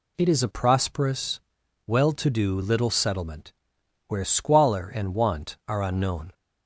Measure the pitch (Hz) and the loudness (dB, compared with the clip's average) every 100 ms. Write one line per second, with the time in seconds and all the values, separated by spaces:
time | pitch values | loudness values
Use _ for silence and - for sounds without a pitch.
0 | _ - 175 147 117 - 123 131 - - | _ -2 2 2 0 0 2 2 2 -2
1 | 135 131 - - _ _ _ _ - 117 | -2 -2 -6 -10 _ _ _ _ 0 2
2 | 147 151 151 113 101 95 95 113 120 - | 2 2 -2 0 0 0 0 0 0 0
3 | 110 95 82 78 - _ _ _ _ _ | -2 -2 -6 -10 -18 _ _ _ _ _
4 | _ 104 95 - - 151 143 98 90 107 | _ -4 -2 -4 4 4 6 2 -4 -4
5 | 98 92 113 78 78 - - 107 98 95 | -4 0 0 0 -8 -14 -6 -4 -2 0
6 | 95 85 80 _ _ _ | -2 -4 -10 _ _ _